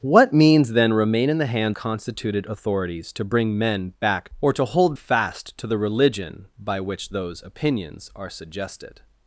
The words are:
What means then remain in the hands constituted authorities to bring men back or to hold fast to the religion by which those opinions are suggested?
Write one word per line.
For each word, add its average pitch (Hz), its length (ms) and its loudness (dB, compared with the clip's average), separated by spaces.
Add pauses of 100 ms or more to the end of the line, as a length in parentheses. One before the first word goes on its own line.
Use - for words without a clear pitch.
What 160 300 6
means 156 400 6
then 113 200 4
remain 110 360 2
in 156 80 0
the 156 80 0
hands 110 320 -2
constituted 107 720 -6
authorities 95 640 -6
to 113 100 -8
bring 110 360 0
men 101 420 -2
back 101 380 -2
or 143 140 2
to 139 100 -2
hold 156 320 2
fast - 640 -4
to - 100 -10
the 110 120 -2
religion 104 720 -2 (100)
by 101 240 -6
which 95 260 -8
those 90 340 -8
opinions 107 720 -6
are 98 140 -12
suggested? - 720 -12 (260)